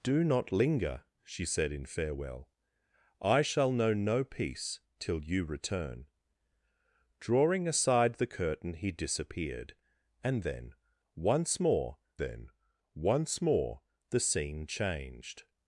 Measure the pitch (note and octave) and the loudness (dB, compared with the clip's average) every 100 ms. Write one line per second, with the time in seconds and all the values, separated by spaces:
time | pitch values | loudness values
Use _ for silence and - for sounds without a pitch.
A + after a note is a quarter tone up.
0 | - D3 E3+ B2+ - F#2+ C3+ D3 D#2+ C2 | 2 2 4 2 2 4 4 4 0 -4
1 | _ _ - - F2 - D2+ D2 C2+ - | _ _ -14 -6 -2 0 0 -2 -6 -4
2 | D#2 C#2 C#2 B1+ D2 _ _ _ _ _ | -4 -4 -6 -10 -14 _ _ _ _ _
3 | _ _ F#2+ C3 D3 - C3 B2 A2+ G#2 | _ _ 2 4 2 2 2 4 4 4
4 | G2+ A#2+ C3+ - E2 B1 - - _ _ | 2 2 0 -4 -4 -4 -10 -10 _ _
5 | - E2 D2 F#2 D#2+ D2 - F#2+ D2+ A#1+ | -4 -4 0 -2 0 -6 -4 -4 -4 -10
6 | C2 _ _ _ _ _ _ _ _ _ | -16 _ _ _ _ _ _ _ _ _
7 | _ _ - B2 D#3 F#3 F3 - - B2 | _ _ 0 4 4 2 0 0 4 6
8 | A#2+ A#2 B2 - E2 D2+ E2+ E2 G2+ F2 | 4 2 -2 0 -2 0 -4 -4 -4 -4
9 | D#2+ - D2+ - D#2 B1 - - _ _ | -4 -4 -4 -4 -4 -6 -10 -18 _ _
10 | _ _ B2+ B2+ E2 B1 A#1+ - _ _ | _ _ -2 0 -2 -6 -10 -18 _ _
11 | _ - F2+ D3 E3+ - F3 F#2 B1 - | _ -2 2 2 2 0 2 2 0 -10
12 | _ - C2 A1+ A#1 _ _ _ _ D2 | _ -6 -6 -6 -14 _ _ _ _ -2
13 | E2+ C3+ D#3+ - E3 A2+ B1 A#1 _ _ | 2 2 0 -2 2 2 0 -8 _ _
14 | _ B2 - - D2 D2+ D#2 - G2+ D#2 | _ 0 2 0 -2 -6 -8 -4 -2 -4
15 | C2 B1 - - _ _ | -8 -14 -16 -18 _ _